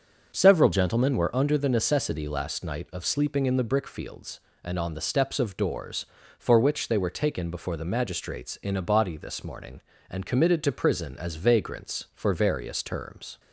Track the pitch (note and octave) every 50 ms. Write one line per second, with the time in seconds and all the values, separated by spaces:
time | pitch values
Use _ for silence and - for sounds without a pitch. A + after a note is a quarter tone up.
0 | _ _ _ _ _ _ - - - F#3+ G3 E3 D3 G#2+ E2+ G2 F#2 F2 A2 A#2
1 | B2 C#3+ C#3 F#2 E2+ - - B2+ C#3 C#3+ D3+ C#3+ C#3 C3+ B2 A2+ - - D3 C3+
2 | - - E2 D2+ D2 D2 D2 C#2 C#2+ D2 - - - E2 D2 D2+ - _ - F2
3 | - - - C#3+ D3 D3 - C#3+ C3+ B2+ B2+ C3 B2 G#2+ C3 C#3 - - - -
4 | C#2+ G#1+ G1+ G1+ - - - - _ _ _ _ - F2 F2+ F2 E2+ E2+ D#2 D#2
5 | - - - C#3 C3+ - - - B2 G2+ - - G#2+ F2 C2+ A1+ G1+ G1+ - -
6 | - _ _ - - - - _ - - A#2+ A2+ A#2 C#3+ D3+ - - - A2+ G#2
7 | F#2 E2 - - - D3+ - - F2 E2+ E2 E2+ - F#2 E2+ D2+ D#2+ E2+ G#2 A#2+
8 | B2+ F#2+ E2+ - - - C#2+ B1 B1+ - - - - G2+ G2 F#2+ F2 F#2+ G#2 A2
9 | A2 F#2+ D#2+ D2+ - - - - - E2 C2 G#1+ G1+ - C2 - _ _ _ _
10 | _ _ - F#2+ - - B2 B2+ D#3 F3 F3 D#3 - C#3+ B2+ - - D#3+ A2 E2+
11 | E2 C#2 C2+ - E2 F2 D#2+ D#2 E2 A#2 A#2+ A2 F2 - B1 G#1 - - - -
12 | - _ _ - - G#2 F#2 E2+ G#2+ G2 D2+ C2 A#1 A1+ - - - - - C#2+
13 | - - - - - - - _ _ _